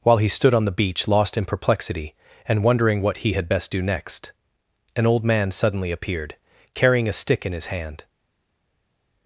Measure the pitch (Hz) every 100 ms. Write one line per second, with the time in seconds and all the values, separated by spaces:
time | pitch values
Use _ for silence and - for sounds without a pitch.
0 | 120 117 104 - 135 117 104 92 98 90
1 | - 104 104 - 95 - - - - 85
2 | 76 _ _ - - 107 110 123 113 104
3 | 101 - 113 98 85 95 - 95 95 87
4 | - - - _ _ _ _ _ _ -
5 | 113 117 113 110 98 - 110 98 92 85
6 | - 85 76 - _ _ _ - 127 123
7 | 113 - - 127 95 87 - 92 80 78
8 | _ _ _ _ _ _ _ _ _ _
9 | _ _